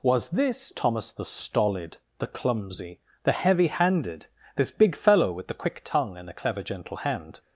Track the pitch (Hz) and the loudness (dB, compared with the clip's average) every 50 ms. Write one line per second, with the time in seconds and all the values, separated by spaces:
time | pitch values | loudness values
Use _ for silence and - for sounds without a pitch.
0 | - 127 127 123 - - 170 220 285 269 233 - - - - - - 123 113 113 | 4 4 2 2 2 0 0 0 2 2 0 -2 -6 -6 -6 0 0 0 0 0
1 | - - - - - - - - - - - 127 107 104 98 92 85 82 - - | -2 -4 -4 -6 -6 -4 -4 -4 -4 0 0 2 2 2 0 -2 -6 -8 -12 -16
2 | _ _ _ _ - - - - - 131 120 110 101 95 95 90 92 87 87 _ | _ _ _ _ -6 -6 -6 -2 0 0 0 0 -4 -6 -8 -8 -8 -8 -12 _
3 | _ _ _ _ _ - - - - 180 190 170 180 151 - - 175 185 190 175 | _ _ _ _ _ 0 0 2 2 2 4 4 4 2 2 2 2 2 2 2
4 | 127 90 80 80 - _ _ _ - - _ - 131 - - _ 220 196 - - | 0 -2 -8 -10 -14 _ _ _ -20 -8 _ -2 -2 -2 4 _ 4 4 4 4
5 | - 208 208 190 127 95 87 90 92 - - - - 175 - - _ - - 151 | 4 6 6 6 4 2 0 -4 -6 -8 -10 -4 -4 -6 -6 -6 _ -2 -2 0
6 | 135 104 87 90 90 90 87 - - 127 101 101 92 - 101 90 87 - 87 - | 0 -2 -8 -12 -12 -12 -14 -4 -4 -2 -2 -2 -4 -4 -6 -6 -6 -8 -10 -4
7 | - 143 131 90 80 80 - - _ _ _ | -4 -4 -4 -4 -8 -12 -18 -18 _ _ _